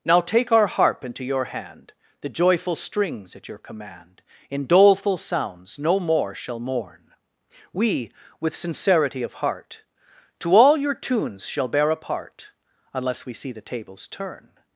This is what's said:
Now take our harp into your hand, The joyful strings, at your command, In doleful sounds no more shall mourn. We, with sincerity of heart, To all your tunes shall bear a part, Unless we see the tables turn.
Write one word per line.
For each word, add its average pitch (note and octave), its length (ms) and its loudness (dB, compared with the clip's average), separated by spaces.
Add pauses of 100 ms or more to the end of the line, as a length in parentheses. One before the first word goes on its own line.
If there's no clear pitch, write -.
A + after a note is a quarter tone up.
Now E3+ 180 6
take A#3 300 0
our A3 160 6
harp D3+ 360 0
into B2+ 200 -10
your C3 220 -2
hand, E2 480 -14 (280)
The C#3+ 80 -6
joyful F3 460 2
strings, C#3+ 600 -6
at G2 120 -18
your G#2+ 120 -12
command, F#2 640 -16 (280)
In C#3 160 -4
doleful G3 520 6
sounds G2 600 -8
no D#3+ 220 0
more D#3 340 -2
shall A#2 260 -8
mourn. A#2+ 520 -6 (600)
We, F3 400 -2 (280)
with D#3+ 160 -2
sincerity D#3+ 680 0
of A2+ 140 -6
heart, - 480 -6 (560)
To E3+ 160 2
all C4+ 200 8
your C#4+ 200 -2
tunes C#3 520 -4
shall C3+ 200 -2
bear D3 240 2
a D#3+ 40 0
part, - 560 -10 (420)
Unless B2+ 320 -4
we B2+ 80 -8
see - 180 -6
the G#2+ 100 -12
tables G2+ 460 -10
turn. F3 440 -12 (240)